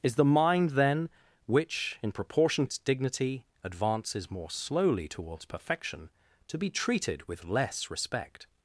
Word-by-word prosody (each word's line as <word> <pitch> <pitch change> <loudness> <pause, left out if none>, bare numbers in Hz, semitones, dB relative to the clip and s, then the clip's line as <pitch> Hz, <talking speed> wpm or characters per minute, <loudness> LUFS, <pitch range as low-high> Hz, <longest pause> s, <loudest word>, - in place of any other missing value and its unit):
Is 130 -4 +2
the 150 - +6
mind 165 +4 +6
then, 140 +4 +3 0.4
which, 140 +8 +1
in 110 - -3
proportion 155 +5 +2
its 130 - -3
dignity 130 -1 -1 0.2
advances 105 +1 -3
more 85 -4 -9
slowly 145 - +1
towards 80 -2 -11
perfection, - - -6 0.4
to 160 - -6
be 195 +2 -2
treated 220 +2 -1
with 85 0 -9
less - - -1
respect? - - -5
135 Hz, 140 wpm, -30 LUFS, 105-155 Hz, 0.4 s, the